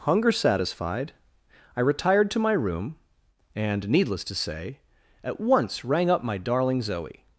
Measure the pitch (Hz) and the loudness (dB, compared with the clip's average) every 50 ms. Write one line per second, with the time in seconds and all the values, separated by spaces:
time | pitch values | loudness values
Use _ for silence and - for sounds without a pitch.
0 | - 147 165 214 226 240 220 - - 135 101 92 92 - - - 90 85 90 113 | 2 2 2 4 4 2 2 4 2 2 2 2 0 -4 -4 -6 -4 -4 -2 -4
1 | 143 160 - _ _ _ _ _ _ _ _ - - _ _ 123 123 139 147 151 | -6 -8 -10 _ _ _ _ _ _ _ _ -20 -20 _ _ 0 2 2 2 2
2 | - 180 190 208 208 202 - 226 220 220 220 170 113 95 85 82 98 143 160 _ | 2 4 4 4 4 2 2 0 0 2 2 2 0 0 -2 -2 -4 -6 -10 _
3 | _ _ _ _ _ _ _ _ _ _ _ 107 107 104 104 101 98 101 123 180 | _ _ _ _ _ _ _ _ _ _ _ -4 -2 0 0 -2 0 2 2 2
4 | 190 123 98 87 - - 101 - - 85 78 80 82 104 135 _ _ _ _ _ | 2 2 -2 -6 -6 -10 -8 -6 -6 -6 -6 -8 -8 -10 -12 _ _ _ _ _
5 | _ _ _ _ - 127 - - 220 240 262 214 120 101 - - - 123 143 170 | _ _ _ _ -8 -8 -6 -4 2 2 2 2 2 -2 -6 -10 -4 -2 0 2
6 | 180 175 180 - - 120 104 95 90 117 120 127 131 131 131 131 113 104 95 85 | 2 2 2 2 0 -4 -4 -4 -2 -2 0 0 0 0 0 -2 -2 -2 -4 -4
7 | 80 - - - _ _ _ | -6 -8 -12 -18 _ _ _